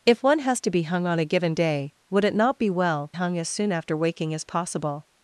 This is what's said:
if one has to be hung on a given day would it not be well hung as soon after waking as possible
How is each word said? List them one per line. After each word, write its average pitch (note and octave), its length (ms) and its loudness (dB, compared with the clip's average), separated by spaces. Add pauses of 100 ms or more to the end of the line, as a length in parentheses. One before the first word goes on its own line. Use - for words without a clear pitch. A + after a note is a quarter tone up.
if A#3 200 4
one C#4+ 160 4
has B3+ 220 0
to G3+ 100 0
be F3 100 2
hung F3 240 -2
on E3+ 140 2
a E3 60 0
given E3+ 280 0
day D3+ 400 -2 (160)
would G3 160 2
it G3+ 80 2
not A3+ 240 2
be G#3+ 140 0
well E3+ 400 0
hung F3 260 -4
as E3 120 -4
soon G#3 240 -2
after E3 240 -2
waking D#3+ 360 -2
as D#3 120 -6
possible D#3 640 -6 (140)